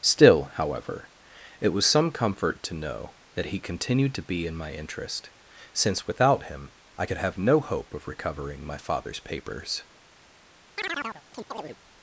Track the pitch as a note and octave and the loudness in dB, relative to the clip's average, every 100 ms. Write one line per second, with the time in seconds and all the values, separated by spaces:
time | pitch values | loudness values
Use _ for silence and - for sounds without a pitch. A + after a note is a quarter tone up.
0 | - - C#3 E2 C#2 - D#2 B1+ - - | 4 10 10 10 2 -4 -2 -4 -6 -10
1 | - - - - - - G#2 F#2+ F#2 D3+ | -12 -20 -20 -20 -20 -2 0 4 4 6
2 | E3 - A2 F#2+ E2+ - - D#2+ D2+ A1 | 2 0 0 2 -2 -2 -8 -6 -6 -8
3 | - - - - D#2 F#2+ - F2+ - B2+ | -10 -16 -10 -6 -4 -6 -6 -6 0 2
4 | C3+ C3+ - F2 E2 D#2+ D#2 D#2 D#2 - | 2 -2 -4 -4 -4 -6 -8 -8 -10 -10
5 | - - - - - - - - G#2+ F#2+ | -8 -10 -10 -20 -20 -20 -6 0 2 0
6 | - - C3 C3+ - D2 C#2 - - - | -4 2 4 4 -2 -12 -14 -20 -20 -8
7 | F2+ F2 F#2 F2+ G#2 D3+ - D#2+ - D2+ | -4 -2 -4 0 2 2 2 -6 -6 -12
8 | - C#2+ E2+ C#2+ C#2+ C#2 D2 C#2+ - D2 | -10 -6 -6 -6 -10 -10 -10 -10 -4 -4
9 | - - - - - G1+ - - - - | -4 -12 -8 -10 -8 -10 -8 -8 -10 -20
10 | - - - - - - - - G#4 D#4+ | -20 -20 -20 -20 -20 -20 -16 -10 -8 -6
11 | A3+ D#3+ - - - F#3+ D3 A2 - - | -8 -10 -16 -16 -12 -12 -12 -16 -20 -20